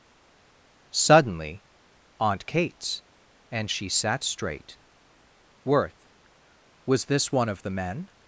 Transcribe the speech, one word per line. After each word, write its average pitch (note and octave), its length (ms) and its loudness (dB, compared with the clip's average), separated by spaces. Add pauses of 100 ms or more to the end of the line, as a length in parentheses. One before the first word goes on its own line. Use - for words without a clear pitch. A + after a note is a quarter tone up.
(920)
Suddenly F#2 680 4 (560)
Aunt G2+ 280 0
Kate's - 580 -4 (440)
and A2 220 -4
she G2 180 -4
sat A2+ 360 0
straight. - 560 -8 (840)
"Worth, B2+ 460 0 (760)
was C3 180 2
this C#3 260 0
one A#2+ 180 2
of G2 120 -6
the G2+ 100 -6
men?" F#2+ 380 -6 (180)